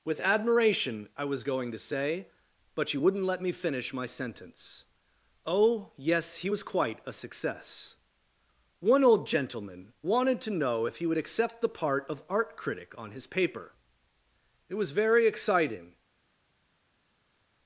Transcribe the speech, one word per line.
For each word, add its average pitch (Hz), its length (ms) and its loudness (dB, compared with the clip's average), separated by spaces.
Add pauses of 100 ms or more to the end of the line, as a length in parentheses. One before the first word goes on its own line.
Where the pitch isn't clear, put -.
"With 156 160 -2
admiration, 208 960 2
I 147 100 -4
was 139 180 -2
going 131 280 -2
to 113 60 -8
say, 143 520 -4 (440)
but 151 200 -2
you 139 80 0
wouldn't 190 260 2
let 185 180 -2
me 185 80 0
finish 139 420 -4
my 127 140 -4
sentence. - 800 -8 (600)
Oh, 208 520 2
yes, 160 400 0
he 190 140 -4
was 202 160 0
quite 139 420 -2
a - 80 -6
success. - 840 -4 (840)
One 262 260 4
old 196 200 6
gentleman 107 760 -4
wanted 247 400 2
to 220 80 -2
know 123 360 0
if 117 120 -4
he 170 100 -4
would 160 100 0
accept 226 440 0
the 226 80 0
part 139 400 -2
of 151 200 -8
art 220 280 -2
critic 90 420 -6
on 107 140 -12
his 131 140 -6
paper. 135 480 -2 (920)
It 180 60 -8
was 196 160 0
very 220 360 4
exciting." 147 680 2 (1700)